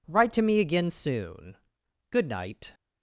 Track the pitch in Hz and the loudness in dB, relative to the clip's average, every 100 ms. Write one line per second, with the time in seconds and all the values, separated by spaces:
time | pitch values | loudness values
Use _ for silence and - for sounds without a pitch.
0 | - 185 233 226 220 214 170 175 175 - | 0 2 4 4 4 4 4 2 0 -2
1 | 151 120 87 - 87 - _ _ _ _ | -4 -4 -6 -12 -18 -20 _ _ _ _
2 | _ 240 160 92 92 - - _ _ _ | _ -2 -2 -6 -8 -10 -16 _ _ _